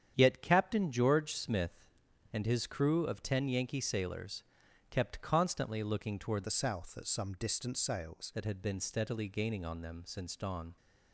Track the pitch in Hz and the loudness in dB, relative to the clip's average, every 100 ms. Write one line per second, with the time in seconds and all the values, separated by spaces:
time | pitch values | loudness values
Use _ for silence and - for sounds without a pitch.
0 | _ - 131 - - 175 - 220 180 120 | _ 6 6 6 6 6 6 0 2 4
1 | 123 151 151 - - 107 85 - - _ | 6 6 2 -8 0 0 0 -4 -20 _
2 | _ _ - 107 107 120 - - 143 165 | _ _ -6 -2 0 0 -2 0 2 2
3 | 160 104 - 131 139 127 123 135 - 101 | 0 -4 0 0 2 0 0 -4 -2 -2
4 | 90 87 95 - _ _ - - _ - | -2 -4 -8 -12 _ _ -20 -20 _ 0
5 | 120 - - 160 180 - 127 110 104 107 | 0 -4 0 2 2 -2 -2 -2 0 -2
6 | 110 101 - 104 101 - 131 95 - - | -2 -4 -2 -2 -2 -2 -2 -4 -8 -10
7 | - - 98 92 113 - 123 127 - 107 | -6 -4 -4 -4 -4 -2 -4 -4 -2 -2
8 | 82 85 - 113 110 95 104 95 - 117 | -6 -10 -8 -4 -4 -2 -2 -2 -4 -4
9 | 107 113 104 107 110 104 82 82 82 82 | -2 -2 -4 -2 -2 -2 -4 -6 -8 -10
10 | 85 - 87 - 98 87 82 85 _ _ | -10 -8 -8 -6 -4 -4 -6 -14 _ _
11 | _ | _